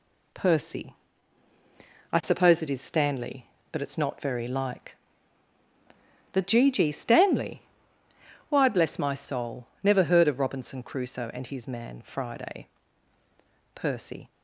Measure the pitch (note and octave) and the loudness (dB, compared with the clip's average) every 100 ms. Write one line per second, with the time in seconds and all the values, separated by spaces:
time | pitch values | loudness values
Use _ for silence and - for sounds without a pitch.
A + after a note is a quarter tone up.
0 | _ _ _ - F#3+ D#3 - - - - | _ _ _ -2 2 2 0 -10 -10 -18
1 | _ _ _ _ _ _ _ _ - - | _ _ _ _ _ _ _ _ -20 -20
2 | _ E3 - - F3 E3 C#3+ C3+ - E3 | _ -2 0 4 6 4 2 -4 -2 0
3 | D3 C3+ A#2+ - - _ _ D3 C#3 - | 0 -2 -6 -10 -16 _ _ -8 -6 -2
4 | C#3+ - C#3+ B2 A#2+ C3 C3 B2+ - - | -4 -2 -4 -4 -4 -4 -4 -6 -14 -20
5 | _ _ _ _ _ _ _ _ _ - | _ _ _ _ _ _ _ _ _ -20
6 | _ _ _ F#3+ F#3 A#3 C4+ B3+ D#3 - | _ _ _ -2 2 4 4 4 0 0
7 | - B3 G4 F#3 G#2+ - _ _ _ _ | 4 6 6 2 -2 -10 _ _ _ _
8 | _ _ - - _ C#4+ C4 G3+ D#3+ - | _ _ -20 -20 _ 2 4 4 0 0
9 | C#3+ C#3 - C3 A#2+ A#2+ - _ G3+ G3 | -4 -4 -4 -4 -4 -8 -16 _ 2 4
10 | D3+ F3 D#3 B2+ C3+ C3+ - C3 - C3 | 6 6 6 2 -2 -2 -8 -10 -8 -6
11 | B2+ - A2+ B2+ B2+ C3 B2 A#2+ A#2+ A#2+ | -6 -6 -8 -8 -8 -8 -8 -8 -8 -12
12 | - - B2 A#2+ - - - _ _ _ | -10 -8 -6 -8 -10 -12 -16 _ _ _
13 | _ _ _ _ _ _ _ - D3+ B2 | _ _ _ _ _ _ _ -6 -4 -4
14 | - - A2+ _ | -8 -10 -14 _